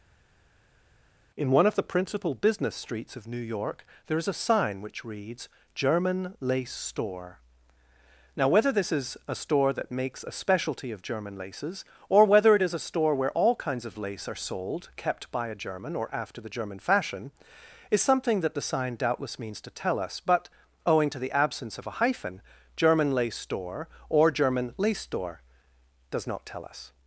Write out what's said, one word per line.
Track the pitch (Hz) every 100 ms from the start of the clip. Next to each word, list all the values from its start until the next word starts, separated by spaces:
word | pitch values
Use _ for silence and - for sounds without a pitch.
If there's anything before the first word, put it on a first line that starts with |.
| _ _ _ _ _ _ _ _ _ _ _ _ _
In | - 139
one | 135
of | 202
the | 208
principal | - 185 190 208 175
business | 120 214 214 123
streets | - - 113 - 120
of | 104
New | 120
York | 113 107 117 - _ - -
there | 160
is | 165
a |
sign | - - 220 123 98
which | 107 -
reads, | 120 104 104 123 - _ _
"German | - 135 170 185 185 185 -
Lace | 127 131 127
Store." | - - - 110 92 90 92 _ _ _ _ _ _ _ _ _ -
Now, | 135
whether | 180 269
this | 214 180
is | 151 127 - -
a |
store | 127 - 143 135
that | 120 -
makes | 127 131 -
a | -
specialty | - - 185 - 139 127
of | 101
German | - 113 104
laces, | 98 95 - 151 196 - - -
or | 196
whether | 214 208 214
it | 208
is | 185
a | 160
store | - 170 156
where | 139 131
all | - 208
kinds | 247 - 127 113
of | 107
lace | 101 98 -
are |
sold, | 107 - 98 92 156 -
kept | - 160 - -
by | 123 117
a |
German | 104 104 92 117
or | 127 113
after | 131 110 -
the | 107
German | 120 104 98
fashion, | - 196 - 92 123 _ - - - - -
is | 208
something | - 262 254 208
that | 160
the | 143
sign | - 139 127
doubtless | 117 123 - 127 -
means | 113 104
to | -
tell | - 190 123
us, | 92 -
but, | - 180 - _ _ _
owing | - 156 151
to | 135
the | 131
absence | 143 147 - 117 -
of | 107
a | -
hyphen | 247 247 92 92 - - _
("German | - 165 160 147
Lace | 131 120 -
Store," | - 107 90 107 160 - -
or | 156 160
"German | 143 139 127 123 -
Lace | 208 208
Store"), | - 113 90 82 _ _ _ _ _ _ _
does | 127 120
not | 104
tell | - 92
us. | - - - _